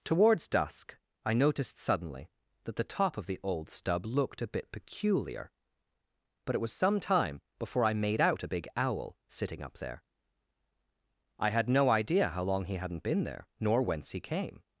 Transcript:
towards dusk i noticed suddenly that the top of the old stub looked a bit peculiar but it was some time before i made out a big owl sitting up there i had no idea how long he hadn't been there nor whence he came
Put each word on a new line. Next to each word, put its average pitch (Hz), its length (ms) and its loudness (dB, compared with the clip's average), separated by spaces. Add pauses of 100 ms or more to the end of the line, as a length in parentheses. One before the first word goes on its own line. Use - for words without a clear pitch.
towards 190 440 4
dusk - 500 -2 (260)
i 110 100 0
noticed 135 440 2
suddenly 80 520 -4 (340)
that 113 120 -6
the 117 80 -2
top - 340 -2
of 95 100 -8
the 95 160 -4
old 85 260 -2
stub 90 360 -2
looked 123 360 -2
a 117 60 -4
bit - 240 -6
peculiar 90 800 -2 (960)
but 127 100 0
it 104 60 0
was 113 120 -2
some 202 260 2
time 98 400 0 (200)
before 120 260 2
i 110 80 4
made 107 280 2
out 165 220 2
a - 40 -6
big 85 280 -4
owl 107 420 -4 (100)
sitting - 340 -4
up 69 160 -10
there 62 260 -8 (1400)
i 107 100 2
had 110 200 2
no 135 200 4
idea 113 400 2
how 87 140 -2
long 95 220 0
he 95 100 -4
hadn't 85 280 -4
been 160 200 0
there 67 240 -8 (120)
nor 110 220 2
whence 85 300 -2
he 98 80 -4
came 156 420 -6 (200)